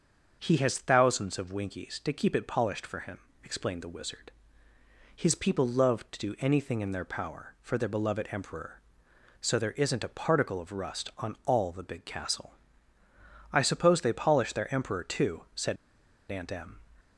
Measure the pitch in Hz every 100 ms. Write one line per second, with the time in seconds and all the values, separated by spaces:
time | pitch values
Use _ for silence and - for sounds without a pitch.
0 | _ _ _ _ - 151 135 - - 127
1 | 127 - 98 - 90 98 101 92 92 -
2 | - 147 202 120 - - 113 87 - 90
3 | - 90 _ _ - - 107 87 85 85
4 | - - - - _ - - _ _ -
5 | - - 170 - - 165 123 123 131 113
6 | - - 104 98 131 143 - 117 98 95
7 | 85 - 87 - - _ - 123 110 107
8 | 107 104 - 104 92 82 78 - _ _
9 | _ _ - _ - 117 107 - 143 123
10 | 104 - - 160 123 92 85 98 87 -
11 | - - 110 - - 123 92 85 87 87
12 | - - 76 - - - _ _ _ _
13 | _ _ - - - 147 135 156 170 175
14 | 120 - - 147 110 - 104 135 - 95
15 | - - 123 80 - - - 95 _ _
16 | _ _ - 98 90 90 85 104 - -
17 | _